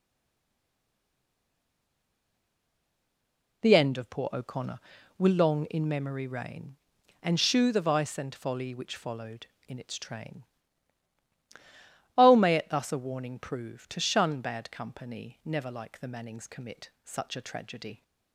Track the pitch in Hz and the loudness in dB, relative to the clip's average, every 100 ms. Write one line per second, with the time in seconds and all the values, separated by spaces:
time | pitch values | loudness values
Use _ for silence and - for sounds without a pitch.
0 | _ _ _ _ _ _ _ _ _ _ | _ _ _ _ _ _ _ _ _ _
1 | _ _ _ _ _ _ _ _ _ _ | _ _ _ _ _ _ _ _ _ _
2 | _ _ _ _ _ _ _ _ _ _ | _ _ _ _ _ _ _ _ _ _
3 | _ _ _ _ _ _ 226 185 139 127 | _ _ _ _ _ _ 8 8 8 0
4 | 120 - 127 127 - 135 127 120 - - | -6 -6 -4 -4 -6 -8 -8 -10 -18 -20
5 | _ - 190 180 160 151 151 160 156 143 | _ 2 2 6 4 4 -2 -2 -2 -2
6 | 139 135 131 127 - - 139 135 _ _ | -4 -6 -6 -8 -8 -12 -16 -20 _ _
7 | _ _ 175 170 - 247 247 214 165 151 | _ _ 0 2 4 4 4 4 2 2
8 | 147 - 135 - 135 127 131 123 131 - | 0 -6 -8 -6 -6 -4 -6 -8 -10 -10
9 | 123 113 113 113 - _ _ 127 - - | -8 -8 -10 -14 -18 _ _ -14 -12 -12
10 | - 113 - 175 120 _ _ _ _ _ | -10 -12 -12 -18 -20 _ _ _ _ _
11 | _ _ _ _ _ - - - - _ | _ _ _ _ _ -20 -20 -20 -20 _
12 | _ - 254 240 185 160 - 147 - 143 | _ 8 10 10 6 4 0 -4 -4 -6
13 | 127 131 123 127 - 127 117 113 - - | -6 -8 -8 -12 -8 -8 -8 -14 -12 -4
14 | - - 165 139 120 117 117 - 113 - | 0 2 2 0 -6 -8 -10 -12 -12 -10
15 | 123 113 110 - 156 156 127 120 110 - | -12 -12 -14 -14 -6 -6 -6 -10 -12 -12
16 | 127 123 117 110 - - 120 - - _ | -12 -10 -10 -12 -14 -14 -12 -14 -18 _
17 | - - - 127 - - - 123 110 113 | -10 -8 -8 -10 -10 -12 -12 -14 -14 -14
18 | _ _ _ | _ _ _